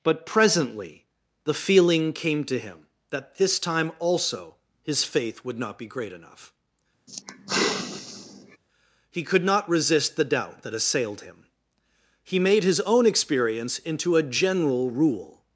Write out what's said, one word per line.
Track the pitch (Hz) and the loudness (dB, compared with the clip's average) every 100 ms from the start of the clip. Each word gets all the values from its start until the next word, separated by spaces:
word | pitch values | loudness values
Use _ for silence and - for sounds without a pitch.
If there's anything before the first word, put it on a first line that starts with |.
But | 160 160 | 0 -2
presently | - 220 220 175 131 110 92 - _ _ _ _ | 0 4 6 4 0 -6 -12 -16 _ _ _ _
the | - | -6
feeling | 147 - 190 175 165 160 | -4 6 6 8 4 0
came | 151 - 151 | -2 -2 -2
to | 143 127 | -2 -6
him | 104 82 _ _ _ | -6 -16 _ _ _
that | 139 135 - | -10 -10 0
this | 190 - | 0 0
time | 175 165 165 - | -2 -2 -2 -2
also | 170 175 - 101 85 _ _ _ | 0 0 -2 -6 -12 _ _ _
his | - 143 | -4 -2
faith | - 151 117 - | 0 -2 -4 -8
would | 123 117 | -10 -8
not | 113 98 | -8 -10
be | |
great | 113 135 107 | -12 -10 -10
enough. | 87 76 - - _ _ _ _ _ - - - - - - - - - - - - - - - - _ _ _ _ _ | -14 -20 -20 -20 _ _ _ _ _ -20 -18 -18 -20 -6 -2 0 -2 -8 -12 -14 -18 -18 -20 -20 -20 _ _ _ _ _
He | 175 | -10
could | 151 185 | -2 0
not | 185 202 185 | 2 0 0
resist | 170 139 156 - - | 0 2 2 0 -2
the | |
doubt | 139 131 90 - | 0 0 -4 -12
that | 120 | -10
assailed | 110 - 143 110 104 | -4 -2 -2 -4 -6
him. | 87 85 _ _ _ _ _ _ _ _ | -16 -20 _ _ _ _ _ _ _ _
He | - 185 | -4 0
made | 185 214 | 4 4
his | 180 160 | 4 0
own | 190 240 226 | 2 4 4
experience | - - 131 117 113 120 - | 2 0 0 0 -2 -6 -8
into | 165 156 175 165 | -6 -4 2 2
a | |
general | 147 120 185 185 151 127 127 | 2 0 0 2 2 0 -2
rule. | 120 156 104 - - _ | 2 0 0 -8 -20 _